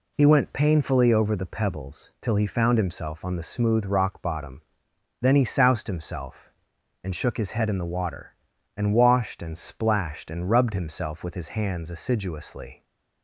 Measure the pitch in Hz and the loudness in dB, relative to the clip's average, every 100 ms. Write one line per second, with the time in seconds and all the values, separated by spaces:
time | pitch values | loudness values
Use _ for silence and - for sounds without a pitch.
0 | _ - 147 151 98 - 147 156 135 131 | _ 4 6 6 2 0 2 2 4 4
1 | 123 110 107 101 92 - 104 82 69 - | 4 4 2 -2 -4 -2 -4 -4 -10 -14
2 | - _ - 104 101 - 117 117 95 - | -20 _ -2 0 0 0 2 2 0 -4
3 | 78 80 92 90 - - 117 113 98 98 | -8 -6 -4 -4 -4 -2 2 2 2 0
4 | 95 - 87 80 71 67 _ _ _ _ | 0 -2 -4 -4 -8 -14 _ _ _ _
5 | _ _ 127 143 127 - 127 120 - 87 | _ _ 2 4 2 4 4 2 -2 -6
6 | - 73 67 - _ _ _ _ _ _ | -6 -8 -10 -14 _ _ _ _ _ _
7 | 95 92 123 - 104 117 107 98 85 87 | -6 -2 -2 -2 -4 -2 0 0 -2 -2
8 | 87 - - _ _ _ _ - 104 107 | -4 -6 -16 _ _ _ _ -2 2 6
9 | 123 123 113 - 82 78 - - 110 104 | 6 4 0 -8 -8 -4 -6 -2 0 2
10 | 80 73 - 82 90 117 123 98 82 - | -2 -8 -8 -4 2 2 2 -2 -4 -4
11 | 80 78 87 90 82 110 104 87 82 85 | -4 -4 -6 -6 -6 -4 -4 -4 -6 -6
12 | - 120 95 78 - - 62 - _ _ | -2 -2 -2 -6 -8 -10 -14 -16 _ _
13 | _ _ | _ _